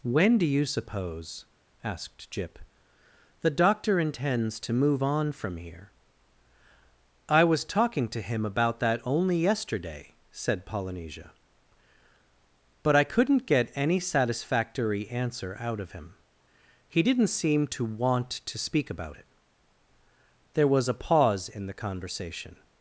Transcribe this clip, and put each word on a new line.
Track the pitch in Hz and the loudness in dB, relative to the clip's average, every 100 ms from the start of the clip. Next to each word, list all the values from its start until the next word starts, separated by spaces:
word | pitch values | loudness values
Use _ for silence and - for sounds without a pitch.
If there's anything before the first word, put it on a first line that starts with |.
"When | 123 135 202 233 | 2 2 4 4
do | 160 | 4
you | 139 | 2
suppose," | 147 - - 104 90 82 85 - - _ _ _ | 0 -2 -4 -4 -4 -6 -10 -16 -18 _ _ _
asked | 113 85 - - - | -8 -8 -12 -16 -10
Jip, | - 85 - - _ _ _ _ _ _ _ | -8 -8 -10 -20 _ _ _ _ _ _ _
"the | 165 | -2
Doctor | 143 180 208 - 185 | 4 2 2 0 2
intends | 156 135 139 123 113 - | 0 -2 -2 0 0 -4
to | - | -2
move | 120 147 139 | 2 2 2
on | 135 147 151 | 0 0 -2
from | - 101 87 | -4 -8 -8
here?" | 85 85 92 _ _ _ _ _ _ _ _ _ _ _ _ _ - | -12 -16 -20 _ _ _ _ _ _ _ _ _ _ _ _ _ 2
"I | 151 | 4
was | 170 160 | 4 2
talking | - 202 233 147 113 | 0 0 0 0 -2
to | 117 | -4
him | 98 113 | -4 -2
about | 107 101 117 113 | -2 2 0 2
that | 117 117 | 0 0
only | 123 147 185 175 | 0 0 2 2
yesterday," | 170 214 - 104 80 73 - _ _ | 2 0 -4 -6 -6 -12 -16 _ _
said | - - 101 - | -6 -4 -4 -4
Polynesia. | 107 95 92 82 73 - _ _ _ _ _ _ _ _ _ _ _ _ _ _ _ | -6 -6 -8 -10 -12 -18 _ _ _ _ _ _ _ _ _ _ _ _ _ _ _
"But | 151 143 | 4 4
I | |
couldn't | 147 - 247 277 - | 4 2 4 2 4
get | 135 120 | 2 2
any | - 143 180 | -2 0 0
satisfactory | 180 143 120 113 - 120 113 - 113 101 104 | 0 0 0 -2 -2 -2 -2 -2 -2 -2 -4
answer | 120 123 - 92 101 | -4 -4 -4 -10 -6
out | 117 110 | -6 -6
of | 92 | -8
him. | 87 78 - _ _ _ _ _ _ _ | -12 -16 -20 _ _ _ _ _ _ _
He | 160 | 0
didn't | 175 254 214 | 2 4 2
seem | - 160 147 147 | 2 2 2 0
to | - | -2
want | 117 107 127 123 123 | -4 0 2 2 -2
to | - - - | -8 -10 -8
speak | - 151 - | -2 -2 -2
about | 85 80 | -8 -8
it." | 69 - _ _ _ _ _ _ _ _ _ _ _ _ | -12 -20 _ _ _ _ _ _ _ _ _ _ _ _
There | - 143 | 2 4
was | 135 123 | 4 2
a | |
pause | 117 - 160 127 98 - | -4 2 4 4 2 -6
in | 104 98 | -10 -10
the | |
conversation. | - 104 92 90 - 87 - - - _ _ | -8 -8 -6 -8 -10 -10 -10 -14 -18 _ _